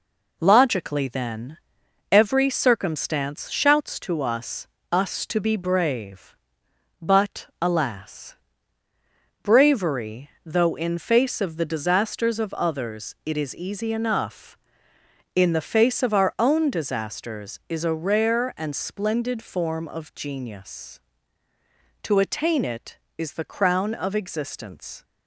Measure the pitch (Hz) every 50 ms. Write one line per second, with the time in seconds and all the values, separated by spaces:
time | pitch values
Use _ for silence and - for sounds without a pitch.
0 | _ _ _ _ _ _ _ _ 160 180 202 240 269 240 - 185 - - 147 147
1 | 139 127 - 131 123 117 113 110 117 131 160 - _ _ _ _ _ _ _ _
2 | _ _ 190 208 220 208 262 269 269 277 - - - 254 233 _ - 170 160 -
3 | - - 156 143 139 143 151 - - - - - - 285 294 302 - - - -
4 | - - 170 156 139 123 117 113 117 - - - - _ _ _ _ _ - 185
5 | 196 - - - - _ - 220 180 220 220 196 170 180 180 185 175 151 131 117
6 | 104 98 98 - - - _ _ _ _ _ _ _ _ _ _ _ _ _ _
7 | 165 160 190 190 202 - _ - - _ _ _ 170 180 175 165 143 120 104 95
8 | 101 - - - - - - _ _ _ _ _ _ _ _ _ _ _ _ _
9 | _ _ _ _ _ _ _ _ _ 202 214 254 285 294 285 208 185 160 139 127
10 | 110 107 107 120 143 - _ _ _ 165 151 151 175 170 143 - 165 170 170 170
11 | - - 233 240 269 254 - - 202 170 160 160 165 151 160 147 139 180 180 190
12 | 220 - - - 233 233 226 208 220 190 - - 170 170 143 139 123 113 107 110
13 | - - - _ _ 151 156 151 147 131 - - 180 190 208 190 233 220 220 220
14 | 226 226 208 156 113 104 - - - - - _ _ _ _ _ _ _ _ _
15 | _ _ _ _ _ _ _ 180 180 175 165 160 - - - 220 220 262 - -
16 | 262 226 208 196 190 180 - - 226 262 302 320 320 294 214 175 147 - 135 113
17 | 110 107 - - - 120 110 107 104 98 - - _ _ 170 156 160 165 160 156
18 | 160 190 208 214 220 226 233 233 247 254 - - 160 151 139 - - - _ -
19 | 202 214 220 240 226 240 247 220 - - - 180 170 160 160 160 165 - - 160
20 | 151 - _ - - 143 139 135 127 117 104 95 95 - - - - - - -
21 | _ _ _ _ _ _ _ _ _ _ _ _ _ _ _ _ _ _ _ _
22 | - - 208 196 196 - - - 294 339 330 294 190 123 117 113 _ - - _
23 | _ _ _ - 165 147 - - 156 - - - 202 180 180 185 196 214 220 -
24 | 160 196 190 214 180 - - 156 143 - - - 120 101 87 - - - - -
25 | _ _ _ _ _